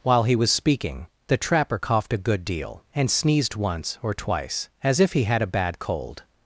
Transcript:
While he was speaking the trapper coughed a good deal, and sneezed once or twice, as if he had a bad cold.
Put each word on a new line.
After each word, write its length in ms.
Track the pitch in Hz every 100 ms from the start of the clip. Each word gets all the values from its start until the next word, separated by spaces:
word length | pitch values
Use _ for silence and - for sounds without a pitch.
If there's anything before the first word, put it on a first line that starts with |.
While 200 | 131 123
he 120 | 113
was 160 | 120 117
speaking 560 | - - 143 82 65 80 _ -
the 100 | 131
trapper 400 | - 165 147 110
coughed 320 | - 113 -
a 60 | 110
good 260 | 95 101
deal, 400 | 90 85 67 - _
and 160 | 143 131
sneezed 460 | - 156 151 127
once 420 | 104 101 82 - -
or 120 | 110
twice, 560 | 104 - 85 65 - - _
as 160 | 139 135
if 140 | 190
he 100 | 151
had 180 | 107 117
a 60 | 101
bad 320 | 98 90 85
cold. 440 | - 82 62 - - _